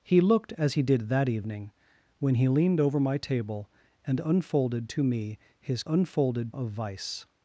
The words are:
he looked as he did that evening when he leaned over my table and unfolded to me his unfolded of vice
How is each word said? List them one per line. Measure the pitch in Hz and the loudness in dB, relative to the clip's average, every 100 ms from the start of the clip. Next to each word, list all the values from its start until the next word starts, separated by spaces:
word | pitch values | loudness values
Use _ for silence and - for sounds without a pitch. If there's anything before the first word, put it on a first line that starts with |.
he | - 180 | 6 4
looked | 180 226 - - | 6 2 0 -2
as | 151 | 0
he | 156 | 0
did | 131 131 107 | 2 2 2
that | 131 135 | 0 0
evening | 113 104 104 104 _ _ _ _ _ | -2 -6 -8 -12 _ _ _ _ _
when | 139 | 0
he | 123 131 | 2 4
leaned | 135 180 170 | 4 4 4
over | 143 143 | 2 2
my | 135 139 | 0 -2
table | - 131 107 107 107 _ _ _ | -2 -4 -4 -8 -12 _ _ _
and | - 127 | -4 -2
unfolded | 156 180 - 151 127 117 113 | 2 0 2 0 0 -2 -4
to | - | -2
me | 135 120 107 107 _ _ | 0 0 -6 -10 _ _
his | - 123 | -6 -6
unfolded | - 160 180 - 131 120 117 | 0 0 0 0 0 0 -6
of | 131 120 | -6 -8
vice | 104 107 98 - - - _ | -6 -8 -8 -12 -14 -16 _